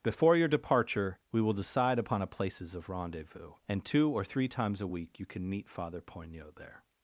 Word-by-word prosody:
Before 115 +10 +6
your 165 -1 +5
departure 105 -10 +2
we 115 -1 +3
will 110 0 +3
decide 120 +6 +2
upon 105 -3 -1
a - - -3
places 95 -2 -5
of 85 -1 -10
rendezvous, 85 -4 -9
and 100 -2 -3
two 150 +1 +5
or 150 - -1
three 130 -1 0
times 110 -5 -2
a 100 - -3
week 90 -2 -8
you - - -8
can 90 +1 -7
meet 100 +1 -5
Father 85 -1 -8
Poignot 80 -2 -16
there. - - -18
100 Hz, 205 wpm, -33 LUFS, 90-125 Hz, -, Before